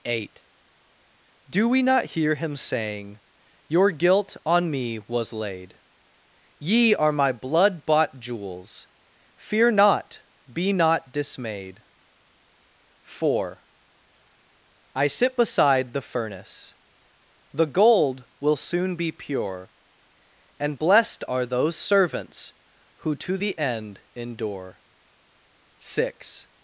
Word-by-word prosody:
Eight, 115 -3 -5 1.0
Do 215 +5 +2
we 260 +1 +3
not 260 -1 +3
hear 155 -1 0
Him 155 -1 -5
saying," 105 -5 -4 0.5
Your 185 +6 +4
guilt 185 +4 +2
on 175 +1 +2
me 120 -5 -4
was 115 +2 -4
laid,"' 95 -5 -8 0.8
Ye 220 +7 +4
are 155 0 +2
my 140 -2 +2
blood 160 - +1
bought 155 -3 +2
jewels," 100 -7 -9 0.5
Fear 230 +3 +2
not, 205 -1 +3 0.3
be 185 +9 -1
not 165 -6 +2
dismayed." 110 -8 -4 1.2
Four." - - -3 1.3
I 135 +2 +2
sit 255 - +1
beside 135 - +4
the 140 - -3
furnace,"" 110 -7 -7 0.8
The 165 +2 +2
gold 150 - +4
will 150 +1 +2
soon 180 +5 0
be 170 -1 -3
pure,"" 95 -12 -6 0.9
And 145 -1 -3
blessed 200 +8 +5
are 125 0 -1
those 125 +7 0
servants,'" 195 +1 +1 0.4
Who 155 -1 -3
to 185 +5 -3
the 195 -1 -3
end 110 -9 -4 0.2
endure." 110 -6 -8 1.0
Six. - - -2
145 Hz, 105 wpm, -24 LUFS, 115-180 Hz, 1.3 s, blessed